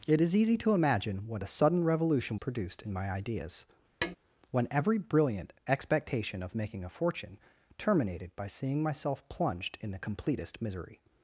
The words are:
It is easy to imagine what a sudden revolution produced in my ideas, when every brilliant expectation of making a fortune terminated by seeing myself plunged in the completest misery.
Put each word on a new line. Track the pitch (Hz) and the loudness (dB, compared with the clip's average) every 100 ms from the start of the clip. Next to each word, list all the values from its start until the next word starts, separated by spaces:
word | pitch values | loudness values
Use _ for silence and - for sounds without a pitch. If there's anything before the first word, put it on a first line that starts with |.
| - | 4
It | 151 | 4
is | 165 | 6
easy | 196 220 226 | 4 4 4
to | 226 | 4
imagine | 196 151 110 110 95 107 | 4 4 2 0 -4 -4
what | 113 | -6
a | - | -4
sudden | - 151 175 | 4 4 6
revolution | 165 160 165 143 - | 2 2 4 2 2
produced | 107 - 120 90 - | -4 -4 -4 -6 -6
in | 107 | -6
my | 95 98 | -4 -2
ideas, | 95 101 110 82 - - _ _ _ 180 175 _ _ _ | -2 -2 -4 -4 -8 -10 _ _ _ -4 -4 _ _ _
when | 127 120 | 0 2
every | 143 175 220 | 2 2 0
brilliant | - 151 147 101 76 - - | 2 4 4 0 -8 -12 0
expectation | 135 - 156 - 123 101 95 | 0 2 0 0 -4 -2 -6
of | 92 | -4
making | 110 107 98 | -4 -4 -6
a | 90 | -10
fortune | - 170 - 104 98 _ _ _ - | -2 -2 -2 -12 -18 _ _ _ -4
terminated | - 190 104 87 87 | 2 2 2 -4 -8
by | - | -8
seeing | 101 - 135 143 | -6 -4 -2 0
myself | 156 147 151 135 _ | 0 -2 -4 -4 _
plunged | - 165 87 - - | -2 -2 -2 -8 -8
in | 107 | -8
the | 92 | -6
completest | - 104 - 127 80 - | -6 -4 -2 -2 -4 -6
misery. | 110 92 80 - _ _ | -6 -6 -10 -14 _ _